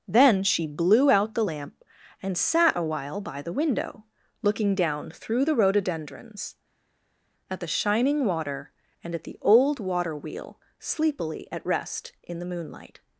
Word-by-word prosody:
Then 230 Hz, -4 st, +6 dB
she 180 Hz, -4 st, +2 dB
blew 185 Hz, -, +4 dB
out 210 Hz, +2 st, +3 dB
the 225 Hz, -, +2 dB
lamp 150 Hz, -7 st, -5 dB, 0.4 s
and 190 Hz, -2 st, -3 dB
sat 335 Hz, -, +4 dB
a 175 Hz, -, 0 dB
while 155 Hz, +4 st, -4 dB
by 140 Hz, -7 st, -7 dB
the 170 Hz, +4 st, -6 dB
window, 280 Hz, -7 st, -2 dB, 0.4 s
looking 205 Hz, -1 st, +2 dB
down 160 Hz, -5 st, -1 dB
through 235 Hz, +9 st, -1 dB
the 310 Hz, 0 st, +2 dB
rhododendrons, 195 Hz, -, -1 dB, 0.9 s
at 185 Hz, -1 st, -6 dB
the 175 Hz, -, -5 dB
shining 240 Hz, -, +1 dB
water 160 Hz, -, -3 dB, 0.3 s
and 170 Hz, 0 st, -7 dB
at 165 Hz, -, -5 dB
the -, -, -11 dB
old 260 Hz, +7 st, +5 dB
water 180 Hz, -6 st, -2 dB
wheel 150 Hz, -, -9 dB, 0.2 s
sleepily 295 Hz, -, -2 dB
at -, -, -7 dB
rest -, -, -3 dB
in 175 Hz, -1 st, -8 dB
the 175 Hz, -, -6 dB
moonlight. 175 Hz, -3 st, -9 dB
195 Hz, 155 wpm, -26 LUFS, 170-230 Hz, 0.9 s, Then